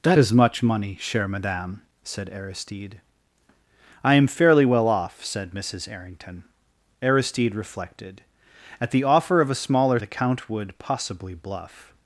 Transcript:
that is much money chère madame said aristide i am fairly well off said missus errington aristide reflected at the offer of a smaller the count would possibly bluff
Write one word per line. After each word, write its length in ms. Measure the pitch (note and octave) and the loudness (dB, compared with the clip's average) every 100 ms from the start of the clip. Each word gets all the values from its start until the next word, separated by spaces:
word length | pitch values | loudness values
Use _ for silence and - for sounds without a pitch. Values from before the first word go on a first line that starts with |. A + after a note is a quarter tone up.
that 160 | E3 F3+ | 6 6
is 160 | A2 | 6
much 300 | A#2+ A#2+ - | 6 6 4
money 340 | A#2 A2 G2+ F#2 | 0 0 -4 -8
chère 280 | - A2+ G2 | -6 -4 -2
madame 520 | G2 G2 F#2 F2+ G2+ _ _ | -4 -4 -4 -8 -12 _ _
said 240 | - - F#2+ | -14 -12 -10
aristide 720 | G2 G2 F#2 - G2+ G2+ G2+ _ _ _ _ _ _ _ _ _ - | -12 -12 -12 -12 -12 -14 -16 _ _ _ _ _ _ _ _ _ -20
i 140 | C3 | 2
am 140 | C#3+ C#3 | 2 2
fairly 360 | - E3+ D3+ | 4 6 6
well 220 | C3 A#2+ A2+ | 6 2 2
off 380 | G#2 F2+ - | 0 -4 -12
said 280 | - G#2 F#2 | -10 -10 -8
missus 360 | F#2+ - F#2 F2+ | -10 -10 -12 -12
errington 560 | G2+ F2+ F2 - F2+ - _ _ _ _ _ | -14 -14 -16 -16 -16 -18 _ _ _ _ _
aristide 500 | B2+ C3+ B2+ - A#2 | 2 2 0 -2 -2
reflected 680 | G#2 G2+ G2 F2 - F#2 G2 _ _ _ - - - | -2 -10 -12 -12 -14 -18 -18 _ _ _ -20 -20 -8
at 120 | A#2+ | -2
the 120 | C3 | 0
offer 380 | C3+ D#3 - F3 | 4 4 6 2
of 100 | C#3 | 2
a 80 | C3 | -2
smaller 400 | - C3 C3 B2 | 0 2 4 2
the 80 | G#2 | -2
count 420 | - B2 B2+ - | -4 -2 -2 -4
would 260 | G#2+ G2 _ | -8 -8 _
possibly 560 | - C3 - F#2 F#2 F2 | -6 -6 -6 -10 -10 -12
bluff 560 | G2 F#2+ E2+ - - _ | -10 -10 -12 -20 -20 _